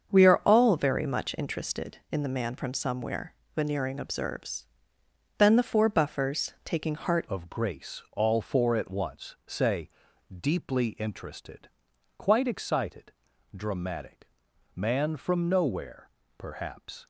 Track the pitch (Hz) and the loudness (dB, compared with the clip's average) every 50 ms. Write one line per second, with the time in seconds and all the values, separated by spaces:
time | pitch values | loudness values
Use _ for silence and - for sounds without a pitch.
0 | _ _ 202 190 185 185 180 - - - 214 233 247 240 175 143 - 135 131 - | _ _ 6 8 10 10 8 6 6 6 6 8 8 6 4 4 2 0 2 0
1 | - 139 135 113 - - - - 143 - - - - - - - - - - - | -2 -2 -2 -4 -4 -4 -6 -6 -6 -4 -6 -8 -6 -6 -6 -6 -6 -8 -10 -16
2 | _ _ - 147 143 131 131 131 120 117 123 - - 127 131 - - 135 127 127 | _ _ -4 -2 -2 -2 -2 -2 -2 -4 -4 -4 -6 -4 -4 -2 -2 -2 -4 -2
3 | 120 117 - - - - _ _ _ _ _ 156 151 147 147 143 131 135 135 139 | -4 -4 -4 -6 -6 -10 _ _ _ _ _ -4 -2 0 0 -2 -2 -4 -4 -6
4 | - - - - - 69 - - - - - - - _ _ _ _ _ _ _ | -8 -6 -6 -4 -4 -4 -6 -8 -10 -10 -12 -12 -14 _ _ _ _ _ _ _
5 | _ _ _ _ _ _ _ _ 208 208 220 240 240 - - 214 220 220 208 - | _ _ _ _ _ _ _ _ 6 6 6 4 2 2 2 2 2 4 4 2
6 | 147 143 - - 135 135 147 - - - - _ _ - - 156 - 160 151 - | 0 0 -2 -4 -2 -2 -2 -4 -6 -8 -10 _ _ -4 -4 -2 -2 -4 -6 -4
7 | - - 170 170 - - 101 92 87 82 - 113 113 101 80 82 - - - - | -2 -2 -2 -2 0 -2 -6 -6 -6 -8 -4 -4 -4 -4 -4 -8 -12 -14 -16 -16
8 | - _ _ - 107 110 113 113 101 - - 131 120 120 117 113 - - 92 98 | -18 _ _ 0 2 2 2 0 -2 0 0 2 2 2 2 0 -2 -2 -2 -2
9 | 92 73 71 - - - - _ _ - - - 135 117 104 87 80 - _ _ | -4 -4 -6 -12 -18 -18 -18 _ _ -16 -4 0 0 0 0 -2 -4 -10 _ _
10 | _ _ _ _ _ _ 95 90 - 143 165 175 - - 135 127 123 113 - - | _ _ _ _ _ _ -14 -4 0 0 0 0 -2 -2 -2 0 0 -2 -2 -4
11 | 107 110 101 - - 78 73 - _ - - - - - _ _ _ _ _ _ | -6 -6 -6 -8 -12 -12 -14 -14 _ -16 -16 -16 -20 -20 _ _ _ _ _ _
12 | _ _ _ - - 180 214 240 269 254 220 - - - 160 139 113 87 - - | _ _ _ -4 2 2 2 2 2 -2 -4 -6 -4 -2 0 0 0 -4 -6 -14
13 | - - _ _ _ _ _ _ _ _ - 92 104 107 98 90 87 92 87 78 | -20 -20 _ _ _ _ _ _ _ _ -10 -6 -4 -2 -2 -2 -4 -4 -6 -6
14 | 67 65 _ _ - _ _ _ _ _ _ _ _ _ _ 90 95 110 123 135 | -8 -12 _ _ -20 _ _ _ _ _ _ _ _ _ _ -4 -2 0 0 0
15 | 147 156 156 151 - - 180 175 170 170 185 185 175 131 95 85 71 64 - - | -2 -2 -4 -6 -4 -2 -2 0 0 2 2 2 2 0 -2 -4 -8 -10 -14 -18
16 | - _ _ _ _ _ _ _ - 76 76 - 90 78 - - _ - - - | -20 _ _ _ _ _ _ _ -12 -12 -8 -8 -8 -8 -8 -12 _ -18 -18 -18
17 | - | -18